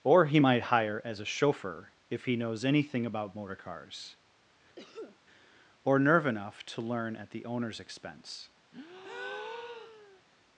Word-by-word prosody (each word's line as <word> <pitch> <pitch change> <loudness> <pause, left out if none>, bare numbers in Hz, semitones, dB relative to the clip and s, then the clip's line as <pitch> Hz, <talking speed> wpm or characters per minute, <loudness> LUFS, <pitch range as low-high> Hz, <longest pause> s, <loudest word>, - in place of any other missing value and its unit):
Or 180 - +8
he 155 +1 +5
might 130 -5 +6
hire 110 -2 +2
as 115 -3 -8
a 105 - -10
chauffeur 140 - -1 0.2
if 120 - -7
he 125 -2 +1
knows 115 0 -4
anything 140 -3 +2
about 105 -3 -6
motor 100 -2 -10
cars, - - -13 1.7
or 135 0 +5
nerve 155 +3 +6
enough 105 -3 -4
to - - -9
learn 115 -1 -4
at 105 -2 -16
the 115 +1 -11
owner's 120 -4 -6
expense. - - -14
120 Hz, 130 wpm, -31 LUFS, 105-135 Hz, 1.7 s, Or